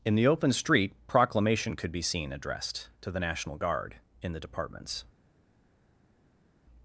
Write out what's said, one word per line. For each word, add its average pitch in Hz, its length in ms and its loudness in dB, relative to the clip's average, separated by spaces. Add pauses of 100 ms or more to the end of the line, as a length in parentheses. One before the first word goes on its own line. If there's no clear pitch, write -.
In 107 120 2
the 113 100 4
open 151 260 4
street, 110 420 2 (120)
proclamation 107 680 4
could 87 160 -6
be 85 100 -4
seen 76 320 -2
addressed - 560 -8 (120)
to 101 100 -6
the 90 80 -4
National 82 380 -4
Guard 76 420 -2 (240)
in 90 100 -6
the 80 80 -6
departments. - 640 -10 (1800)